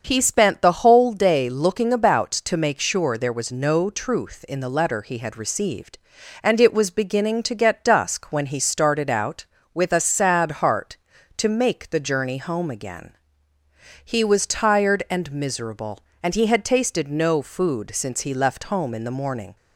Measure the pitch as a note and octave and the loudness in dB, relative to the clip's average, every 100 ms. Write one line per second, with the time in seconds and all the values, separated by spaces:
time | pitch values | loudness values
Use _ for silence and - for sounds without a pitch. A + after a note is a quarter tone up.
0 | - B3+ - - G#3 - F3 E3+ A#3 A#3+ | 0 0 2 4 4 6 2 6 6 8
1 | B3 G3+ F#3+ D3+ B2 C3 E3+ - A#3 B3 | 6 2 2 4 0 0 0 0 -2 2
2 | G#3+ C3 G2 - - E3+ D3+ C#3 - G3 | 4 4 0 -6 -4 -2 -2 -2 -2 0
3 | D#3 A2+ B2 A#2 A#2 B2+ C#3+ D#3+ F#3+ - | 0 0 -2 -4 -6 -4 0 2 0 -4
4 | - G#3+ G2 - - C3+ B2+ C#3 E3 A2+ | -2 -2 -4 -14 -10 -6 -4 0 0 -2
5 | - B2 A#2+ A2+ G#2+ - G3+ A2 - - | -6 -8 -8 -8 -8 -4 -4 -4 -12 -20
6 | _ - - - G3+ A3+ A#3 G#3+ G3 - | _ -20 -20 -4 0 6 6 6 0 -2
7 | G3 G#3 G#3+ A3+ A3+ A3 A3+ G#3 - G3 | -2 -2 0 -2 -4 0 0 2 2 2
8 | F2+ - - D3+ C#3+ C#3 - - D3+ D3 | 2 -8 -4 -4 -4 -4 -4 2 2 2
9 | C3+ A2+ G#2+ - - _ _ E3 F3 E3+ | 0 -2 -2 -6 -20 _ _ -2 0 2
10 | - - F#3+ F3 E3 D3 D3+ G#2+ - - | 0 2 2 2 0 0 0 0 -4 -20
11 | _ _ _ - G#3+ A3 B3 - - D#3+ | _ _ _ -4 -2 0 0 -2 -4 -4
12 | C#3 C3+ C3 C3 - E3+ E3+ A2 G2+ F2 | -2 -2 -2 -6 -6 -6 -6 -8 -12 -14
13 | G1+ _ _ _ _ _ _ _ - - | -18 _ _ _ _ _ _ _ -20 -20
14 | - A#3 G#3+ G3+ - - A3 G#3 G3+ G3+ | -4 0 2 2 0 0 2 4 2 0
15 | - F3+ D3+ C#3+ C#3 B2+ A2+ G#2+ G#2+ G2+ | -2 -4 -4 -6 -6 -6 -8 -8 -10 -10
16 | _ _ F3 F#3+ A3 A#3 - C4 B3 E3+ | _ _ -4 0 2 2 2 0 0 -4
17 | C#3+ D3 E3 D#3+ - - F3+ B2 G2+ - | -4 -2 0 0 -4 -4 -2 -2 -6 -8
18 | C3 A#2+ C#3+ C3 C3 - - G3+ C#3 A2+ | -6 -6 -6 0 -2 -2 -6 -4 -4 -6
19 | A#2 C3 C#3 B2 F#2+ G2 _ | -8 -6 -6 -6 -10 -18 _